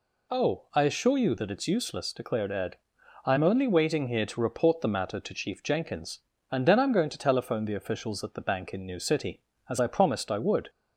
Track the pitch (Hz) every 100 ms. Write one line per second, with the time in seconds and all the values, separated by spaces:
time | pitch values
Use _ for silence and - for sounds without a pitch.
0 | _ _ _ 254 190 95 _ 147 147 -
1 | 240 277 214 107 101 98 - 220 - 95
2 | - - - 123 101 98 90 - _ _
3 | - - - 135 160 240 269 170 156 160
4 | 131 117 107 - 117 - 165 160 117 98
5 | 92 104 - - - 92 - 151 160 87
6 | 80 - _ _ _ 131 131 214 277 202
7 | 151 - 143 127 - 110 107 101 - 107
8 | 113 101 107 - - 95 92 98 92 90
9 | - 147 101 - _ _ - 123 120 -
10 | 185 113 - 104 156 190 - _ _